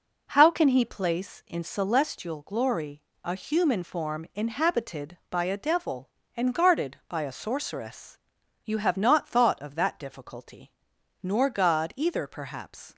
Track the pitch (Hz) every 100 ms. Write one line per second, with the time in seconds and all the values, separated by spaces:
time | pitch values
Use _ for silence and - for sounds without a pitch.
0 | _ _ _ 277 320 330 294 254 233 -
1 | 185 170 196 - _ 170 165 - 196 240
2 | 302 - 180 156 - 214 262 196 151 143
3 | _ _ - 190 - 311 339 208 175 180
4 | 156 156 160 - 226 226 320 349 - 151
5 | 147 175 _ 180 175 196 285 339 - 127
6 | 131 _ _ - 254 247 359 285 139 -
7 | _ 165 147 - - 269 - 143 110 -
8 | - - _ _ _ _ - 214 202 185
9 | 214 302 - 247 233 - 143 147 185 -
10 | 139 - - 123 - 101 131 _ _ _
11 | _ _ 180 208 269 220 185 156 165 -
12 | 330 202 143 - 135 135 98 - -